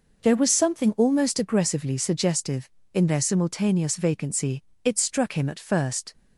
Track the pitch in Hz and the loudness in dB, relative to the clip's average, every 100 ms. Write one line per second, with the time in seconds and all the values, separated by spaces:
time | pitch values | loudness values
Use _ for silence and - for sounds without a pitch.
0 | _ _ 226 226 277 - 330 339 220 208 | _ _ 2 4 2 2 0 2 0 2
1 | 240 285 277 - 196 214 175 156 143 131 | 2 4 0 -2 0 0 0 -2 -4 -4
2 | - 170 185 165 - 135 - - _ - | -2 0 0 0 -4 -6 -8 -20 _ 0
3 | 175 151 - 190 170 - 208 185 156 - | 2 2 0 0 0 0 0 2 0 -2
4 | 170 156 143 - 139 131 _ _ 247 233 | -2 -2 -4 -4 -4 -6 _ _ -2 -2
5 | - - 240 160 139 - - 175 135 - | -2 -2 -2 -2 -2 -4 -2 0 0 -6
6 | - _ _ | -10 _ _